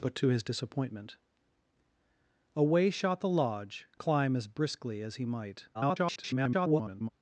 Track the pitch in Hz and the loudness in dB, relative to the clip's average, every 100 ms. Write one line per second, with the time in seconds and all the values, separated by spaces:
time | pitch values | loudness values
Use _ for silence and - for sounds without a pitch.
0 | 131 - 139 123 - 113 117 - 127 110 | -4 2 2 2 0 -6 -4 -4 -4 -6
1 | 107 - _ _ _ _ _ _ _ _ | -14 -18 _ _ _ _ _ _ _ _
2 | _ _ _ _ _ 151 151 170 190 - | _ _ _ _ _ 2 4 6 4 2
3 | 190 185 196 175 127 104 101 - - _ | 0 0 2 2 2 -2 -8 -14 -18 _
4 | - 147 135 127 104 123 151 - 123 104 | 0 2 4 0 -2 -2 -2 -2 -8 -6
5 | 110 - 120 117 104 98 - - 135 180 | -8 -6 -4 -4 -6 -12 -12 -2 0 2
6 | 175 - - 127 131 127 180 151 110 95 | -2 -2 -4 0 2 2 4 2 0 -6
7 | 113 _ | -8 _